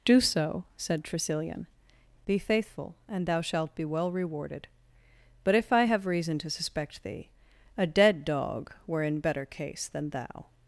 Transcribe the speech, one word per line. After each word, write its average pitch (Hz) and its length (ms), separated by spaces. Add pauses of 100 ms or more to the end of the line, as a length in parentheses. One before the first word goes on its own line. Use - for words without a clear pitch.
"Do 247 160
so," 180 460 (120)
said 160 260
Tressilian; 165 640 (580)
"be 196 140
faithful, - 580 (100)
and 180 200
thou 165 140
shalt 160 340
be 160 100
well 160 260
rewarded. 160 560 (760)
But 190 100
if 226 180
I 240 140
have 220 240
reason 170 320
to 156 120
suspect - 520
thee, - 280 (460)
a 185 100
dead 190 360
dog 143 500 (140)
were 160 160
in 151 180
better 139 240
case 147 440
than 147 220
thou!" - 400 (160)